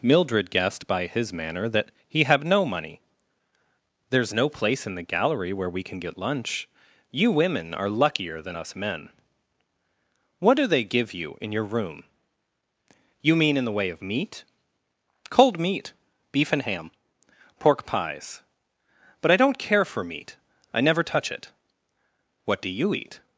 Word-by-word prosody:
Mildred 120 - +4
guessed 90 +2 0
by 90 -1 0
his 115 +5 -3
manner 85 +6 -5
that 105 -2 0 0.2
he 155 0 +4
have 145 -1 +5
no 195 +4 +4
money. - - -7 1.1
'There's 125 -5 +1
no 120 +7 +2
place 135 -4 -1
in 100 - -7
the 90 - -8
gallery 90 +2 -1
where 95 -2 -4
we 90 +1 -6
can 90 - -11
get 90 - -9
lunch - - -4 0.5
you 230 +4 +4
women 150 - +1
are 100 +2 -2
luckier 100 - 0
than - - -9
us - - -10
men. - - -6 1.3
What 235 - +6
do 290 -3 +3
they 130 - +3
give 120 +1 0
you 85 -4 -8
in 110 - -7
your 110 0 -2
room?' 105 -8 -5 1.2
'You 160 +2 +5
mean 155 -3 +4
in 130 - 0
the 105 -3 -3
way 100 -3 0
of 85 -2 -11
meat? 110 - -5 0.8
Cold 250 -7 +7
meat, 180 +4 -2 0.4
beef 145 +2 +1
and 150 - +3
ham, 90 -10 -5 0.7
pork - - +4
pies. - - -5 0.8
But 160 - +5
I 180 - +9
don't 265 0 +4
care 205 -1 +4
for 170 - -6
meat, 85 -2 -11 0.4
I - - +1
never 165 +2 +4
touch - - -1
it.' - - -10 0.9
'What - - -1
do - - -4
you 90 - -1
eat?' - - -7
115 Hz, 165 wpm, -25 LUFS, -, 1.3 s, I